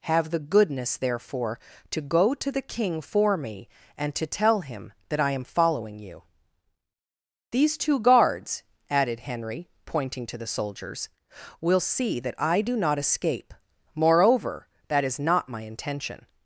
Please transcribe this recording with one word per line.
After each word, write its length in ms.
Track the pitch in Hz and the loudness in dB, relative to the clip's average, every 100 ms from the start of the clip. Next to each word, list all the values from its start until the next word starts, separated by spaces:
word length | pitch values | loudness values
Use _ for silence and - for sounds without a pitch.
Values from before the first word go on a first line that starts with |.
Have 260 | - 165 160 | 0 0 0
the 80 | 160 | -4
goodness, 580 | 147 196 190 135 123 - | 2 4 4 0 -4 -2
therefore, 640 | 127 120 - 131 117 113 - - _ | -2 -2 -4 -4 -4 -4 -12 -20 _
to 100 | - | -8
go 320 | 143 165 208 | 0 2 2
to 180 | 277 285 | 0 -4
the 100 | 269 | -4
King 400 | - - 202 160 | -6 -4 -2 -4
for 360 | - 208 208 185 | -2 2 2 0
me, 320 | 131 101 101 _ _ | -4 -8 -14 _ _
and 200 | - 147 | -6 -4
to 100 | - | -4
tell 360 | 156 - 214 220 | -6 2 2 2
him 320 | 143 110 104 _ _ | -2 -10 -12 _ _
that 100 | 147 | 0
I 120 | 139 | 0
am 120 | 135 | 0
following 560 | 127 - 165 139 110 104 | -2 2 2 2 -6 -10
you. 240 | 104 80 _ _ _ _ _ _ _ _ _ _ _ _ _ | -12 -14 _ _ _ _ _ _ _ _ _ _ _ _ _
These 260 | 247 302 - | 2 2 2
two 220 | - 277 | 0 4
guards," 640 | 220 254 147 90 - - _ _ _ | 6 6 6 0 -8 -12 _ _ _
added 320 | 143 127 117 | 0 2 -2
Henry, 480 | - 120 113 120 175 _ | -6 -6 -6 -8 -10 _
pointing 400 | - 156 135 - 120 | -4 -2 -2 -6 -8
to 100 | 113 | -8
the 100 | 113 | -6
soldiers, 600 | - 104 98 92 - - _ _ - - - | -4 -4 -6 -10 -10 -12 _ _ -20 -20 -6
"will 200 | 170 185 | 2 2
see 400 | - - 240 127 | 2 -2 0 -2
that 160 | 127 - | -4 -4
I 240 | 156 180 | 0 0
do 140 | 214 | 0
not 220 | 247 170 143 | 0 0 0
escape. 560 | - - 170 123 _ - _ _ _ | 0 0 -2 -2 _ -20 _ _ _
Moreover, 760 | 156 160 165 202 254 139 76 _ _ _ | 0 4 6 6 4 0 -8 _ _ _
that 160 | 143 | 0
is 160 | 139 127 | 0 -2
not 300 | 147 175 - | 2 2 0
my 120 | 117 | -10
intention." 640 | 110 110 - 143 - 85 _ _ | -10 -8 -8 -6 -8 -12 _ _